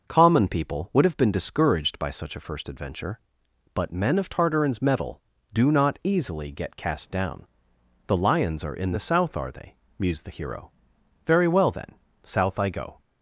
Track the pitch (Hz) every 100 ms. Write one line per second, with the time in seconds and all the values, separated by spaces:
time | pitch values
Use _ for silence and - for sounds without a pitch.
0 | _ - 170 160 95 85 78 73 87 131
1 | 180 - 117 95 - - 156 85 73 -
2 | 73 - 78 - - 76 - 67 71 -
3 | 85 110 _ _ _ _ _ - 87 87
4 | 104 190 185 - 170 156 147 117 135 131
5 | 64 - _ _ _ 107 135 151 143 -
6 | 196 196 135 78 73 71 82 - 82 78
7 | - 92 92 50 - _ _ _ _ _
8 | - 92 98 165 98 78 78 - 92 87
9 | - 170 175 - 65 - - _ _ -
10 | 92 80 - - 73 55 - _ _ _
11 | _ _ - 165 175 180 160 85 - -
12 | _ _ - 107 95 - 98 82 - -
13 | _ _